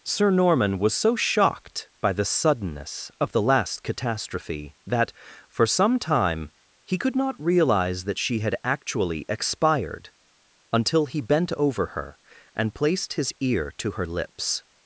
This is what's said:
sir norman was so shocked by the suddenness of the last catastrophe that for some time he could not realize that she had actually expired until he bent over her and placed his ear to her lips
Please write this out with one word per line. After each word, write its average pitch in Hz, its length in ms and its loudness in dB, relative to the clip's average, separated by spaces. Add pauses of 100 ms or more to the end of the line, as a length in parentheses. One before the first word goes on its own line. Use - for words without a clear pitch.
sir - 280 2
norman 151 480 4
was 104 140 4
so 233 220 2
shocked - 720 -2 (120)
by 101 100 2
the 95 140 0
suddenness 98 920 -2
of 147 120 -2
the 113 100 2
last 117 420 0
catastrophe 90 920 -6 (100)
that 117 280 0 (340)
for - 200 2
some 226 320 2
time 85 520 0 (320)
he 185 140 -2
could 262 180 -2
not 269 240 -2
realize 107 680 2
that 98 120 -2
she 117 220 -2
had 104 240 0
actually 98 640 -2
expired - 800 -2 (640)
until 131 320 2
he 143 160 -4
bent 147 320 0
over 131 340 0
her 71 300 -10 (380)
and 110 180 0
placed 165 400 -2
his 143 260 -4
ear 95 380 0
to 104 140 -2
her 92 140 -4
lips - 580 -6 (220)